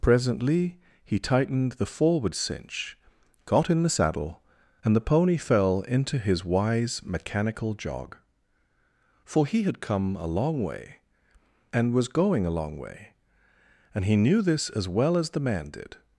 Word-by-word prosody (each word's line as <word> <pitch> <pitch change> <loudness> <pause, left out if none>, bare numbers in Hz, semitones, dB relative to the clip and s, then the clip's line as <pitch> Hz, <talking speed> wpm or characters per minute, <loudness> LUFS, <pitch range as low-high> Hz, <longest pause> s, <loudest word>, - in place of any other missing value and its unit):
Presently 130 +9 +2 0.3
he 105 - -1
tightened 130 0 +1
the 100 - -3
forward 160 +6 +1
cinch, - - -5 0.5
got 165 +4 +2
in 165 -1 +4
the 170 -1 +2
saddle, 80 0 -1 0.4
and 110 -1 +3
the 115 - +1
pony 170 +3 +4
fell 95 - +2
into 130 +5 -1
his 95 -6 -1
wise 115 +6 0
mechanical 105 +5 -4
jog; 65 - -9 1.1
for 155 -2 +2
he 225 +8 0
had 180 - -2
come 95 -2 -2
a 85 - -8
long 130 - -1
way, - - -9 0.8
and 120 +1 +2
was 125 -1 +2
going 160 - +2
a - - -1
long 80 -3 -5
way, 65 - -14 0.8
and 105 -3 -2
he 105 +1 +4
knew 180 - +5
this 160 -6 +1
as 105 -4 -4
well 130 - +2
as 165 -1 -1
the 155 -5 -3
man 85 - -3
did. - - -15
120 Hz, 155 wpm, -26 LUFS, 95-155 Hz, 1.1 s, knew